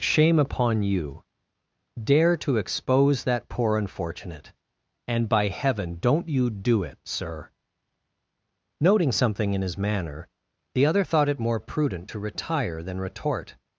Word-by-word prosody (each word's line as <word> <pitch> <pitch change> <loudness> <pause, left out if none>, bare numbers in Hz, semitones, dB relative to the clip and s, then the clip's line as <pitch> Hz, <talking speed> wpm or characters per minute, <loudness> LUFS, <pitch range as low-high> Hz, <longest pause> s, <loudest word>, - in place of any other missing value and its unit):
"Shame 160 +1 +5
upon 120 -6 +1
you. 90 -8 -2 0.8
Dare 155 +9 +5
to 140 -5 0
expose 130 +6 +2
that 125 -2 -1
poor 110 -3 0
unfortunate, 90 -5 -7 0.6
and 115 -2 0
by 105 -2 +3
heaven 100 -8 -2
don't 150 +8 +2
you 130 -5 +1
do 110 0 +1
it, - - -10
sir." 80 -2 -6 1.3
Noting 175 -3 +4
something 105 -3 +1
in 95 - -1
his 95 -2 -3
manner, 90 -6 -3 0.4
the 130 - +4
other 195 +7 +3
thought 155 -5 +2
it 145 - -1
more 115 0 0
prudent 105 - -3
to 105 - -8
retire 105 - -3
than 95 +1 -7
retort. 95 0 -4
110 Hz, 140 wpm, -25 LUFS, 95-140 Hz, 1.3 s, Shame